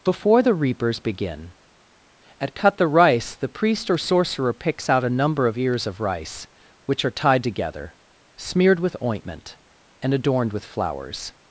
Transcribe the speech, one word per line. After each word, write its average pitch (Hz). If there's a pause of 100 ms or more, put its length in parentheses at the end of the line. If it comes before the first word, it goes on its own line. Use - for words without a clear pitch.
Before 208
the 233
reapers 123
begin 87 (880)
at -
cut 202
the 180
rice, 151
the -
priest 214
or 170
sorcerer 170
picks -
out 131
a 123
number 139
of 117
ears 123
of 95
rice, 92 (400)
which 139
are 127
tied 131
together, 82 (420)
smeared 185
with 175
ointment, 98 (440)
and 135
adorned 127
with 104
flowers. 73 (160)